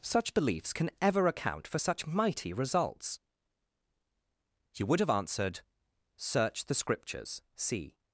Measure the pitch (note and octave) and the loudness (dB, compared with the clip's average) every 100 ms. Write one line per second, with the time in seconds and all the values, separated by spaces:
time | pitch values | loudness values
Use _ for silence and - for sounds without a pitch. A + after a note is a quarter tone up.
0 | - A#3 - - C#3 D#2+ - - E3 _ | 2 0 2 2 2 0 -4 -2 -2 _
1 | G3 G3 F3+ - G#2+ D2+ - D#3+ - E3+ | 2 4 2 2 -4 -4 -4 -2 -2 -2
2 | D3+ F3+ A3 - - F#2+ C3 F#3 A2+ - | -2 0 0 -2 -6 -4 0 2 0 -4
3 | - - _ _ _ _ _ _ _ _ | -10 -12 _ _ _ _ _ _ _ _
4 | _ _ _ _ _ _ _ - G2+ E3+ | _ _ _ _ _ _ _ -6 2 4
5 | F#3+ G2+ F#2 - F#2+ F2 _ _ _ _ | 4 2 0 -2 -2 -2 _ _ _ _
6 | _ _ - C3+ A2 - - C#3 - A2+ | _ _ -2 2 2 -2 -4 -2 0 -2
7 | - B1+ A1 - _ - - A2+ C#2+ _ | -2 -10 -10 -12 _ -8 -4 -4 -6 _
8 | _ | _